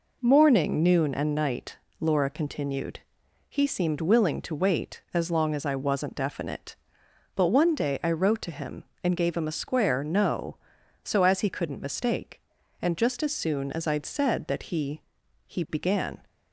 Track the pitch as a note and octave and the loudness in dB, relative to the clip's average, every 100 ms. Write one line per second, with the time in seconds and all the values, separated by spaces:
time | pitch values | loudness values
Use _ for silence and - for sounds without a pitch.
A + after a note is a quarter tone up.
0 | _ _ A#3+ C#4+ D#4 A3 - D3 F3 F3 | _ _ 6 8 8 6 4 2 4 4
1 | D3+ - D3+ D3 D3 B2 - - _ _ | 4 0 0 0 -2 -2 -8 -18 _ _
2 | D#3+ D3+ C#3 - D3 - C#3+ C#3 D#2 - | 0 2 0 -2 -6 -4 -4 -4 -6 -10
3 | _ _ _ _ _ - C#4+ - E3 D3 | _ _ _ _ _ -2 0 0 0 0
4 | D#3+ A#3 F#3 C3+ - D3 F#3+ D3 - - | 2 4 4 0 -6 -2 0 0 -4 -14
5 | _ F3 E3 E3 D#3 D3+ D3+ C3+ D3 C#3 | _ -2 0 0 0 0 -2 -2 -2 -2
6 | C#3+ - C3+ - E2+ - - - _ _ | -4 -4 -4 -4 -8 -8 -12 -20 _ _
7 | _ _ _ - F3+ A#3+ E4+ D4+ D3+ C#3 | _ _ _ 0 2 4 4 2 -2 0
8 | E3 D#3+ F#3+ A3 - C#3+ C3+ E2+ - _ | -2 0 0 0 -6 -8 -8 -10 -14 _
9 | F3+ F3 F3 E3+ D#3 - - B3+ F#3 C3 | -2 0 0 0 -4 -6 -4 0 0 0
10 | D3+ F#3+ F#3+ G#2 C#2+ - _ _ _ _ | 0 0 0 0 -6 -12 _ _ _ _
11 | - G#3 F#3 F#3+ G3+ - D#3+ C#3 C#3 - | -4 2 4 2 -2 -2 -6 -4 -8 -4
12 | B3 C#3 - - _ _ _ _ F3+ E3+ | -2 -2 -6 -20 _ _ _ _ -4 0
13 | A#3 - D4+ - D#3+ C#3+ C#3 E3 D#3+ D3+ | -2 0 -6 -4 -2 -2 -4 -4 -2 -4
14 | - - C#4+ D3 - C#3 - E3 C#3 D3+ | -4 -2 0 0 -4 -6 -4 -4 -4 -6
15 | _ _ _ _ _ - E3 D3+ F3 G3+ | _ _ _ _ _ -6 -4 -2 -2 -2
16 | F2 C2 _ _ _ | -2 -8 _ _ _